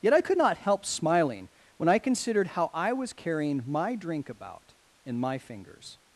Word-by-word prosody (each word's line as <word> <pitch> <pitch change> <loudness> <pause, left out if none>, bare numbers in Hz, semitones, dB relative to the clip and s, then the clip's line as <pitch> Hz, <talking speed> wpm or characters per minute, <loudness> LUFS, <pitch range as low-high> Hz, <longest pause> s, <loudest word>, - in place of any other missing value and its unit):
Yet - - +5
I 315 - +8
could 360 +2 +2
not 325 - +4
help 200 0 0
smiling 155 - +1 0.3
when 165 - +1
I 185 - +7
considered 230 -6 +1
how 170 +1 -1
I 200 +8 0
was 255 -2 -4
carrying 150 -5 -2
my 155 - -2
drink 165 - -6
about 120 -4 -16 0.3
in 120 -2 -6
my 130 +1 -2
fingers. 115 -7 -17
165 Hz, 185 wpm, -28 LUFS, 135-220 Hz, 0.3 s, I